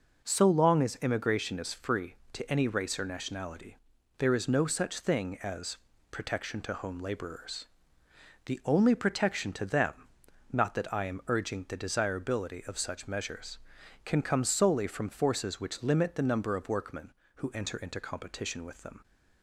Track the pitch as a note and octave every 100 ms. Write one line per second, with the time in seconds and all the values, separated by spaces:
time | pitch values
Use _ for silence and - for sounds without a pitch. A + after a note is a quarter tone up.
0 | _ _ - - G3 D#3 E3 E3 B2+ -
1 | C3+ A#2 A2+ G#2+ - F2+ E2+ - - A2+
2 | F2 - - - - C#3+ B2+ G#2+ F#2+ -
3 | G2 F2+ - G2 F2+ E2 - - _ _
4 | _ _ C3 B2 A#2 C3 D#3+ - F#3 -
5 | - C3+ F#2 F#2+ G2+ F2 F2+ - _ _
6 | _ - - A2 - A2 - G2 G2 F2+
7 | F#2+ G2+ F2 E2 - - - _ _ _
8 | _ - - - - C3 - D3+ A#3 A#3+
9 | G3 - G3+ - G2+ F#2 G2 C#3+ F2+ -
10 | - _ - - - B2 G#2+ - - G#2+
11 | F#2+ F#2+ - A#2 G2+ G2 F#2 F#2+ F#2+ -
12 | G#2 F#2 F#2 B2 F2+ F#2 G2+ G2 - F2+
13 | - G2+ - - - - - - - -
14 | - D#3 - C3+ B2 - G3+ C#3 G2+ -
15 | G#2 - C#3+ B2 G2+ - F#2+ - A#2+ D3+
16 | E3+ - C3 A2+ G#2 G2 - G#2 - D#2+
17 | D#2+ _ _ - - A2+ F2 - F2+ G2
18 | - F2 F2+ - G2+ F2 E2+ - - -
19 | _ _ _ _